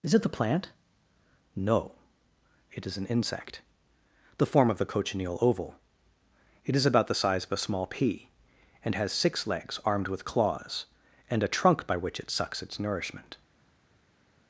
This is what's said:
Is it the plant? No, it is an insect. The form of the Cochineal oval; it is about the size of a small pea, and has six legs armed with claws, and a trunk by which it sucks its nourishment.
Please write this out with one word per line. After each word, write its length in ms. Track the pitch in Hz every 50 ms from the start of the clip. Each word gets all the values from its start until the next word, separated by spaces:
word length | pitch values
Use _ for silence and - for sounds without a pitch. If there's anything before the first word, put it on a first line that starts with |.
| -
Is 100 | 139 180
it 80 | 220 -
the 60 | -
plant? 420 | - - 120 107 135 180 - - - _ _ _ _ _ _ _ _ _ _ _ _ _ _ _ _
No, 360 | 98 95 104 113 104 101 - - - _ _ _ _ _ _ _ _ _ _ _ _ _ _
it 160 | - - 92
is 100 | 98 -
an 80 | 98 98
insect. 560 | - 117 120 110 - - - - - - - _ _ _ _ _ _ _ _ _ _ _ _ _ _ _
The 80 | - 147
form 240 | - - 147 127 117
of 80 | 101
the 80 | - 98
Cochineal 520 | - - 107 98 - - 95 92 90 87 -
oval; 340 | - 123 117 - 82 - - - _ _ _ _ _ _ _ _ _ _ _ _ _ _ _ _ _
it 100 | - 127
is 120 | 139 139
about 220 | 139 120 117 107
the 60 | - 113
size 300 | - - 98 95 92 -
of 80 | -
a 60 | 101
small 280 | - - - 104 92 92
pea, 440 | - - - 143 117 - - - _ _ _ _ _ _ _ _ _ _ _
and 120 | - 113 101
has 180 | 104 107 95
six 340 | - - - 165 - - -
legs 320 | 110 92 80 - - - - -
armed 240 | 107 104 101 95
with 160 | 90 95 - -
claws, 640 | - - 123 110 98 76 65 - - - - - _ _ _ _ _ _ _ _ -
and 140 | 120 110 104
a 40 |
trunk 380 | 95 - - - 180 170 - -
by 120 | - 95
which 200 | 87 90 85 -
it 120 | - - -
sucks 320 | - - - - - -
its 180 | 95 98 - -
nourishment. 560 | 101 104 101 85 - - - 95 - - - _ _ _ _ _ _ _ _ _ _ _ _ _ _ _ _ _ _ _ _ _ _